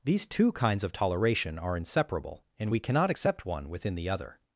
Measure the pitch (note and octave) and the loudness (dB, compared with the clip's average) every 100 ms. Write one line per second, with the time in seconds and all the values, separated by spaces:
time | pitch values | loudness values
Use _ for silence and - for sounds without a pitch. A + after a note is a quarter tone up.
0 | C3 G3 - - A#3 - A#2 G2+ G2 - | 2 0 0 4 4 4 2 2 -2 0
1 | F#2+ F2+ A2+ A2+ E2 D#2+ F2+ F2 E2+ D#3+ | 0 4 2 2 -2 -4 -2 -2 0 0
2 | D3+ E2 D2+ D#2 _ _ A2 A2+ - C#3 | 0 -4 -6 -12 _ _ -2 0 0 0
3 | F#3+ E3+ G3 F#3 F#2+ D#2+ C#2+ F2 G#2 F2 | 2 2 0 -2 -6 -6 -6 -6 -4 -4
4 | E2+ F#2+ - - _ | -2 -4 -6 -16 _